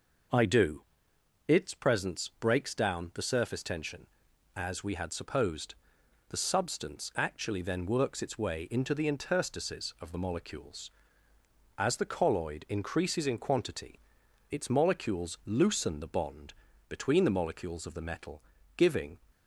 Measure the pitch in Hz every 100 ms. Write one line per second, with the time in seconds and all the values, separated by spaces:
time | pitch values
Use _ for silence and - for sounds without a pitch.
0 | _ _ _ 123 110 120 82 73 _ _
1 | _ _ _ _ - 170 - - 135 113
2 | 92 80 - _ 113 127 - - 104 87
3 | 87 - - 123 110 95 - 85 76 -
4 | - _ _ _ _ - 90 90 101 87
5 | 85 - - 139 104 78 - - _ _
6 | _ _ _ - - 185 180 - 76 73
7 | - - 147 - - 98 90 90 90 123
8 | 135 - 95 - 104 80 87 120 131 147
9 | 151 143 - 180 165 - - - - -
10 | 85 87 90 85 - 73 69 - - _
11 | _ _ _ _ _ _ _ - 104 -
12 | 202 - 175 98 78 76 - 101 98 160
13 | 180 - 139 117 - 131 - - - -
14 | _ _ _ _ _ 147 - 127 170 180
15 | - 90 87 - - 113 202 - 104 76
16 | 80 95 73 73 71 - - - _ 85
17 | - 165 170 92 82 - 90 82 90 87
18 | 82 82 - 76 - _ _ - 175 104
19 | 73 85 - _